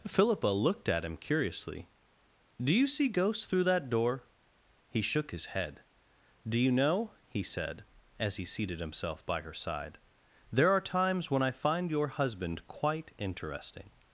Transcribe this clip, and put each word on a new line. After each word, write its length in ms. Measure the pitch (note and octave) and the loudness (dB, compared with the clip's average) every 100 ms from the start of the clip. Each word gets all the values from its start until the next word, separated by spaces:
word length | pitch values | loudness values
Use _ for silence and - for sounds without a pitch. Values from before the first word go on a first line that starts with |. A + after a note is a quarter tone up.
| - | 2
Philippa 400 | - A3 G#3+ G#2 | 4 4 4 2
looked 420 | G2 C3 G3+ - | 4 2 2 0
at 160 | E2 | 0
him 120 | E2 D#2+ | 0 -8
curiously. 720 | - D#3 G2+ - - E2+ - _ _ _ _ _ _ - | 0 0 0 -4 -8 -10 -12 _ _ _ _ _ _ -4
"Do 140 | B2 | 2
you 140 | G3+ C4+ | 2 2
see 200 | - C#4 | 2 0
ghosts 380 | F3+ F#3+ A3 | 2 0 0
through 180 | - F#3 | 0 2
that 240 | F#3 F3+ C#3 | 4 2 2
door?" 380 | A#2 A#2 C3 - _ _ _ _ _ _ | 2 2 -2 -10 _ _ _ _ _ _
He 120 | A2+ | -2
shook 300 | G#2 D3+ D3 | 0 -2 -2
his 140 | E2 | -6
head. 380 | - F#2+ D#2 C#2 _ _ _ _ _ _ A2+ | -4 -4 -4 -8 _ _ _ _ _ _ -2
"Do 120 | A#2 | 2
you 120 | B2+ | 4
know," 400 | B2+ C#3 F#3 A3+ - _ | 4 4 2 -2 -10 _
he 160 | G#2 | -4
said, 420 | F#2 - D#2+ D#2 - - _ - | -2 -2 -4 -8 -16 -20 _ -4
as 160 | A2 | -4
he 100 | - | -2
seated 340 | F2+ - G2+ E2 | -4 -4 -4 -4
himself 460 | D#2+ - F2 D#2 | -6 -4 -6 -6
by 160 | - E2 | -4 -4
her 120 | D#2 | -4
side, 460 | E2 - D#2 D2+ - _ _ _ _ - | -8 -6 -6 -8 -14 _ _ _ _ -2
"there 200 | A2+ E3+ | 2 4
are 100 | G3 | 4
times 500 | F#3+ F3+ F#3 F#3 - | 0 -2 0 -2 0
when 120 | C3+ | 0
I 80 | C3 | 0
find 400 | B2 D3 E3+ F3+ | 0 -2 0 -2
your 180 | D3+ D3 | 0 -2
husband 580 | - C3+ G2+ F2 E2 - | 0 -2 0 -4 -4 -8
quite 460 | - D3 D#3+ - - | -4 -2 -2 -8 -6
interesting." 720 | G2 F2+ D#2 C#2+ - - - _ _ | -6 -4 -6 -8 -10 -14 -18 _ _